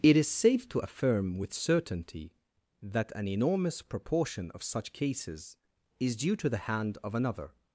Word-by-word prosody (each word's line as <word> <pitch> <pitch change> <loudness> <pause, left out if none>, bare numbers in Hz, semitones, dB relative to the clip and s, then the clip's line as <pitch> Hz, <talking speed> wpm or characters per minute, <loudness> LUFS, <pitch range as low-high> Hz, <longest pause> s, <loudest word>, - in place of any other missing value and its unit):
It 155 0 +11
is 155 -1 +6
safe 235 +9 +5
to - - 0
affirm 100 -8 +1
with 100 +2 -6
certainty 85 - -1 0.5
that 105 +2 -2
an 105 -2 -3
enormous 165 - +1
proportion 135 - -3
of - - -15
such - - -4
cases 90 - -5 0.4
is 125 -2 0
due 175 - +2
to 150 -8 -1
the 110 -2 -4
hand 110 -1 -1
of 105 +1 -7
another. 120 -1 -2
115 Hz, 165 wpm, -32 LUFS, 100-155 Hz, 0.5 s, It